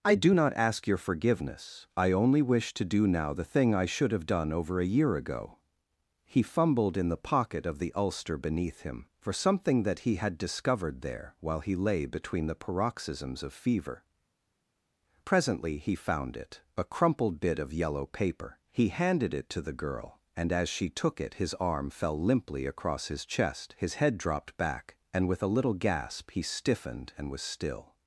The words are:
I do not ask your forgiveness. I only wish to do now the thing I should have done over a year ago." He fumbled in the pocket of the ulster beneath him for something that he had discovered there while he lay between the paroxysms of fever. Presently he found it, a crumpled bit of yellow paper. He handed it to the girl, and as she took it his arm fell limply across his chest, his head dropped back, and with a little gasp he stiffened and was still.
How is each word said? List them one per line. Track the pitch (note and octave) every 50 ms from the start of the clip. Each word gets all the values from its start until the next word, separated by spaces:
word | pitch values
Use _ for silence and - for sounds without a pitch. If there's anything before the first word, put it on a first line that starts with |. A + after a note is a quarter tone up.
| -
I | G#2 G#2+
do | G2 G2+ E3+
not | G3 E3+ D3+ C#3 -
ask | - A2+ A2+ G#2+ - -
your | G#2 G2+
forgiveness. | F2+ - - F2+ D#2 A2 A#2 A#2 E2+ D2 C2 - - - - - - - _ _
I | F2 F#2 F#2
only | F#2 F#2+ A2 B2+ C#3 D3+
wish | C#3+ B2 B2 A#2 - -
to | - - G#2+
do | E2+ G#2 G2+ G#2+
now | G2 F2+ E2 D#2 C#2+ D2
the | E2+ E2
thing | - - C#3+ C3 A#2 G#2+
I | F#2 F#2
should | F2 - - D3 A#2
have | A2+ F#2+ D#2+
done | - G2+ E2+ D#2+ D2+
over | D#2 E2+ E2+ D#2 F#2 F2+
a | F2+ F#2
year | G#2 C3+ D#3+ C3+ F#2
ago." | C#2+ B1 B1+ B1+ A1+ G#1 G1+ - _ _ _ _ _ _ _ _ _ _ _ _ _ _
He | _ - C3+
fumbled | A2 - - F3 E3 E3 C#3 A#2 G#2+ G2 E2
in | G2 F2 F2
the | E2+ - -
pocket | - D3+ C3+ A#2 - - D#2 D2+
of | F2 D2+ C#2
the | F2+ -
ulster | - G2 G2+ F#2+ - - - - E2
beneath | C#2 C2+ D#2+ D#2 E2 F2+ E2 - -
him | - D2 B1 A#1 - _ _
for | _ - G2+ F#2+
something | - - F#3+ G3+ F#3 _ E3 C3+ A#2+ G2
that | G2+ F2+ -
he | - B2 G#2+
had | F2 G#2+ G#2 F2
discovered | D#2 G2 F2 - - - C3 B2+ G#2+ F2+ D#2 C2+ B1+
there | - C#2 A#1+ A1+ - - _ _
while | - D#2+ D#2+ D#2
he | - G2 F#2+
lay | F2 F#2+ G#2+ G2+ E2 C#2+
between | B1+ A#1+ D#2+ - - - F2 D#2+
the | D#2 D#2
paroxysms | _ - - F2+ F2+ G#2 A#2+ - - - - C#2+ C#2 C#2+ C2 C2 C2 D2
of | C2+
fever. | - - - B2 A#2+ F#2+ - C#2 A#1+ - _ _ _ _ _ _ _ _ _ _ _ _ _ _ _ _ _ _ _ _ _ _ _ _ _
Presently | - F#3+ F#3 D3+ C#3 G2 - - E2 D2+ D2
he | - - F#2+
found | - - - E2+ D2+ C2+ B1+ B1
it, | - - _ - - _ _ _
a | - -
crumpled | _ - - F3 E3 D#3 - B2 G#2+ E2+ D2
bit | - F2 D#2+ D2+
of | D2+ C2+
yellow | D2+ E2 E2+ D#2 D2 C#2+ C#2
paper. | - - - G#2 F2+ D#2 _ - - - _ _ _
He | _ - A#2+ F#2+
handed | - - F3 F3+ F#3 D#3+ A#2+ E2 C#2+
it | C#2 - _
to | - F2+
the | D2 D#2+
girl, | C2+ - D#2 C#2+ C2+ A#1 - - - _ _ _ _
and | E2+ E2+ E2
as | F2 F2 F2+ E2
she | - - F#2+ D#2+
took | - - - - - -
it | D#2 - -
his | - F#2+ D#2 -
arm | - F#2 F2 D#2+ C#2+ C#2 C#2
fell | - - - D#2+ D2+ D2+
limply | E2 G#2+ C3 B2 - - D2+ C#2 C2
across | C#2 - - - F2 D2 C#2 - -
his | D#2 - -
chest, | - - - A2 D2+ - - - - - -
his | G2 E2+ -
head | - D3 D3 A#2
dropped | F2 - E2+ D2+ C#2+ _ - -
back, | - F2 D#2 C2+ B1 - - - _ _ _
and | - F#2 F#2 F2+
with | F#2 -
a | - G2 G#2
little | B2+ C3 B2+ G#2
gasp | F2+ - G#2 F2 D2 A#1+ - - - - -
he | - F#2+
stiffened | E2 - - - _ C#3 A#2+ - - C2 A#1 B1 B1+ B1 - -
and | C#2+ C#2
was | C#2 C2
still. | - - - _ - D2+ B1 G#1+ - _ _ _ _